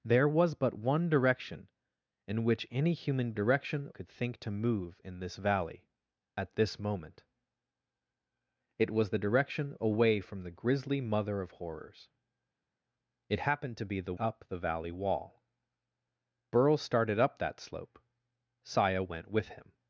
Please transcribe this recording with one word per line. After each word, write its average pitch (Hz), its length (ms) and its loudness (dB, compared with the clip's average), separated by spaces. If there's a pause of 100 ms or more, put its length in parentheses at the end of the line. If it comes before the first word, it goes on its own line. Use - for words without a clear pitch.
There 120 240 6
was 156 280 4
but 127 180 0
one 143 360 0
direction 131 600 2 (560)
in 110 180 -2
which 113 280 2
any 147 220 0
human 131 400 -2
direction 131 580 0
could - 180 -14
think 120 300 -6
to 110 140 -6
move 104 520 -2
in 92 140 -12
this 90 180 -8
valley, 92 520 -2 (500)
at 98 160 -8
this 107 240 2
moment. 98 460 -6 (1500)
It 113 140 2
was 110 180 2
the 110 80 0
direction 131 600 0
away 110 400 4
from 95 220 -10
the 87 100 -10
grisly 135 480 0
mother 104 420 -2
of 90 100 -8
horrors. 78 580 -12 (1200)
It 107 120 0
happened 139 380 -4
to 113 60 -6
be 98 160 -4
the 90 140 -6
up 110 340 -4
the 90 120 -8
valley 82 320 -4
wall. 90 500 -4 (1080)
Burl 143 280 4
started 110 420 0
up 135 200 0
that - 200 -4
slope. - 400 -12 (640)
Saya 95 400 2
went 85 240 -8
with 104 220 -2
him. - 240 -20 (160)